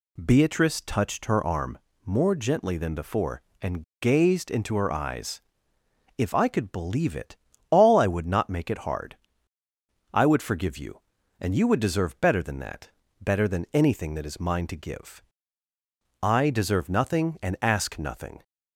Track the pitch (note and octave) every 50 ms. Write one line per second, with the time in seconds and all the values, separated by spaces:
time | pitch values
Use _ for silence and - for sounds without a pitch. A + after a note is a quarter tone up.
0 | _ _ _ - E2+ E2 B2 C3+ D#3 D#3+ - - E3 D#3+ - - _ - - G2+
1 | G2+ - - - - - A2 G#2+ - E2+ E2 D2+ C2+ B1+ - - _ _ _ _
2 | _ F#2+ F#2+ A#2 E3+ G3 G3 D3+ G#2+ A#2+ D3+ - - F#2 F2+ D#2+ E2 E2 D#2+ D2+
3 | D2+ - - A2 F#2 C#2 B1 - _ _ _ _ - F#2 F2+ E2 D#2 _ _ _
4 | - A#2 C3+ D#3 E3 F3+ F#3 F3 - - - A#2+ G#2 - A2 G2+ G2+ - - D2+
5 | C#2+ C2+ B1+ A#1+ A1 - - - _ _ _ _ _ _ _ _ _ _ _ _
6 | _ _ _ - A#2 - - - G#3+ B3 - - A#2+ G2+ - F#2 E2 F2 G2 C#3+
7 | E3+ - D2 B1 - _ - _ _ _ _ _ _ _ D#3+ F3+ G#3+ A3+ A#3 F#3+
8 | A#2+ G2 E2+ E2+ D#2+ E2+ F#2 G#2 - - F#2 F2 E2+ - A2 - - E2+ C2 G1+
9 | - - - _ _ _ _ _ _ _ _ _ _ _ _ _ _ _ _ _
10 | _ _ - G2+ B2+ D3+ D#3 - - - A2 D#2+ F#2 F2 C#2+ - C#2 G1+ G1+ -
11 | _ _ _ _ _ _ _ _ - F2+ F#2+ C#3+ A3 A#3+ A#3 B2+ G#2+ G2 E2+ G2+
12 | F#2 E2 - _ - F3 C3 F#2 D#2 - C#2+ C2+ C2 G1+ - - - _ _ _
13 | _ _ _ _ - G2+ G2+ F#2+ G#2+ G2+ F#2 E2+ E2+ _ - D3+ D3+ D3+ G#2 -
14 | F2 D#2 D#2 D#2 D2 D2+ - - F2 F2 F2 F2 F2 - E2 D#2 - - - -
15 | - - - - _ _ _ _ _ _ _ _ _ _ _ _ _ _ _ _
16 | _ _ _ _ - G#2 A2+ B2 C#3+ D3+ B2+ A2 G2 E2+ G#2 F#2 E2 - F2+ G#2+
17 | C3 - E3+ E3 D#3+ E3 D#3 - - F#2 F#2 - - A2+ A2 G2+ - - - -
18 | D2+ C#2 - - - - - - _ _ _ _ _ _ _